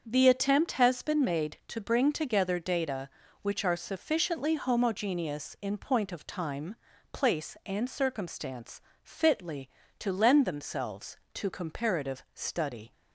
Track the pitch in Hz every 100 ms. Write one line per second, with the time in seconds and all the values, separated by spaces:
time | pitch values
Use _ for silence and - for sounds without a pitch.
0 | 233 254 262 254 - 277 330 - 247 247
1 | - 302 240 170 156 - - 226 202 233
2 | 277 285 294 208 185 175 175 175 156 135
3 | 135 _ _ _ 202 202 190 175 - 190
4 | - 320 - 339 311 320 - 240 240 -
5 | 208 175 160 147 - - 196 202 - 240
6 | 202 170 - - 160 139 156 226 _ _
7 | _ - 254 156 - - - 196 254 -
8 | 269 254 180 - 135 127 117 - _ _
9 | - - 320 - 175 143 131 _ _ _
10 | 208 185 220 294 220 147 - 156 117 101
11 | - - _ - 196 - 165 - 233 175
12 | 135 131 _ - - - 147 120 110 _
13 | _